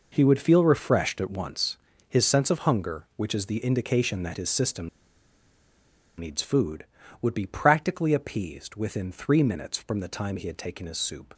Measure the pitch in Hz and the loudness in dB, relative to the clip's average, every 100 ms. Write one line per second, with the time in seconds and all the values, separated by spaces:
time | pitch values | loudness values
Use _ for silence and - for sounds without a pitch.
0 | _ - 139 139 - 170 165 139 - 113 | _ 4 6 6 6 6 6 4 4 2
1 | 80 - 95 95 90 - - - _ _ | 2 -4 -6 -6 -8 -4 -6 -6 _ _
2 | _ 127 - 139 135 165 - 113 87 80 | _ 2 4 2 2 0 2 0 -2 -8
3 | - - 104 107 98 107 123 123 - 123 | -12 -6 -4 -2 -4 -4 0 -2 2 0
4 | 120 95 87 - 87 - 127 - 82 _ | 0 -4 -6 -6 -4 0 -2 -4 -12 _
5 | _ _ _ _ _ _ _ _ _ _ | _ _ _ _ _ _ _ _ _ _
6 | _ - 82 73 - 143 85 78 - _ | _ -14 -8 -6 0 2 2 -4 -14 _
7 | - - 117 113 95 - 147 156 - - | -20 -4 -2 -2 -6 2 4 4 0 -2
8 | 160 143 143 113 87 76 - - 107 110 | 0 0 0 -6 -6 -10 -14 -6 -6 -4
9 | 92 - - 151 135 85 - - - 104 | -6 -6 2 4 4 0 -6 -10 -4 -4
10 | 90 - 101 95 85 78 90 - 87 - | -4 -6 -4 -4 -6 -8 -10 -10 -10 -6
11 | - 71 - | -6 -8 -16